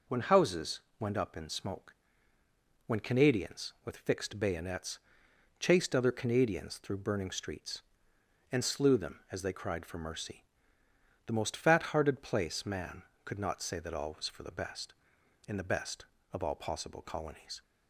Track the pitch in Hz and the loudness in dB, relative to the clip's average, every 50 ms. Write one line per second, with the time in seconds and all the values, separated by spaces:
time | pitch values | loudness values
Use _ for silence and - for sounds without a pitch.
0 | _ _ 127 123 113 - 190 196 170 104 92 82 78 - - - _ _ _ _ | _ _ -4 -2 4 8 8 8 8 6 0 -4 -6 -6 -8 -10 _ _ _ _
1 | 113 104 104 104 87 - - 82 80 76 - - - 104 90 - _ - - _ | -4 -2 0 0 -2 -2 -4 -12 -10 -8 -10 -6 -6 -6 -8 -8 _ -20 -20 _
2 | _ _ _ _ _ _ _ _ _ _ _ _ _ _ _ _ _ - 120 104 | _ _ _ _ _ _ _ _ _ _ _ _ _ _ _ _ _ -2 -2 -2
3 | - - 123 127 147 151 123 98 80 - - - - - - _ _ 117 - - | 0 2 6 8 8 8 6 4 -2 -4 -10 -12 -12 -12 -12 _ _ -12 -12 -6
4 | _ - 127 - - - - 104 107 101 90 80 85 92 90 92 - - - - | _ 0 0 0 -2 -10 -4 0 0 0 0 0 -4 -6 -6 -6 -6 -10 -12 -12
5 | _ _ _ _ _ _ _ _ _ _ _ _ - - 175 185 - - - 131 | _ _ _ _ _ _ _ _ _ _ _ _ 4 6 6 6 4 2 0 2
6 | 123 127 123 - - 120 117 127 131 110 92 76 80 - - - - - 101 98 | 2 2 0 2 -2 2 4 4 4 4 2 -4 -6 -10 -14 -14 -8 -6 -6 -4
7 | 98 107 104 101 95 92 - - - - 78 - _ - - - _ _ _ _ | -2 -2 -2 0 -2 -4 -6 -8 -8 -8 -10 -10 _ -12 -12 -12 _ _ _ _
8 | _ _ _ _ _ _ _ _ _ _ - 127 123 - - - 143 139 131 107 | _ _ _ _ _ _ _ _ _ _ -4 -2 -2 -2 -2 4 6 6 6 6
9 | 82 76 - - _ _ - 92 90 95 92 - - 101 85 85 82 - - 85 | 2 -4 -10 -14 _ _ -10 -4 -4 -4 -6 -4 -4 -4 -4 -4 -6 -8 -8 -8
10 | 80 80 80 - - - - - _ _ _ _ _ _ _ _ _ _ _ _ | -6 -6 -8 -8 -10 -10 -12 -14 _ _ _ _ _ _ _ _ _ _ _ _
11 | _ _ _ _ _ - 113 110 107 - - - - 165 165 165 - - - 151 | _ _ _ _ _ -2 0 0 0 0 -4 2 6 6 6 6 4 2 2 4
12 | 147 143 131 - - - - 110 87 76 - - - 104 98 92 87 71 78 90 | 4 4 2 0 -4 0 0 0 0 0 -4 -6 -4 -2 -2 -2 -4 -6 -10 -14
13 | - _ _ _ _ - - 101 101 87 - - - - - 85 82 85 82 76 | -18 _ _ _ _ -8 -6 -4 -2 -2 -2 -4 -4 -6 -6 -6 -6 -4 -4 -4
14 | 71 78 78 - - - - - - - 82 - 92 - - - - - - _ | -4 -4 -6 -8 -10 -10 -10 -10 -14 -10 -6 -6 -6 -6 -8 -12 -14 -14 -16 _
15 | _ _ _ _ _ _ _ _ - - 107 98 90 92 101 - - - - - | _ _ _ _ _ _ _ _ -10 -6 -6 -6 0 0 -2 -2 -2 -8 -12 -12
16 | - _ _ _ _ _ - - - 78 71 - - - 80 - - - - - | -14 _ _ _ _ _ -6 -4 -2 -2 -2 -4 -4 -6 -4 -4 -6 -12 -12 -14
17 | - - - 82 80 78 - - - - - - _ _ _ _ _ | -12 -8 -8 -6 -6 -8 -12 -14 -14 -16 -16 -16 _ _ _ _ _